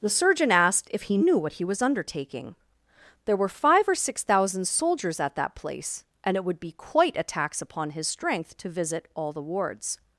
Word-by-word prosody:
The 210 - 0
surgeon 350 - +4
asked 175 +1 +5
if 210 -3 -4
he 200 0 0
knew 350 - +5
what 155 -1 -3
he - - -6
was 200 +5 -3
undertaking; 260 +3 -3 0.7
there 210 -2 +2
were 200 0 +1
five 330 - +5
or 385 - +4
six 280 -6 -1
thousand 190 -2 +2
soldiers 315 - 0
at 140 -2 -2
that - - -3
place, - - -8 0.2
and 190 -1 0
it 190 - -2
would 180 -3 -4
be 170 -1 -11
quite 315 - +2
a 160 - -1
tax 150 -2 -3
upon 155 -2 -7
his 155 0 -4
strength 295 - -3
to 190 - -10
visit 165 -2 -4
all 155 -1 -6
the 150 - -8
wards. 180 +6 -4
190 Hz, 205 wpm, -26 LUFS, 165-265 Hz, 0.7 s, asked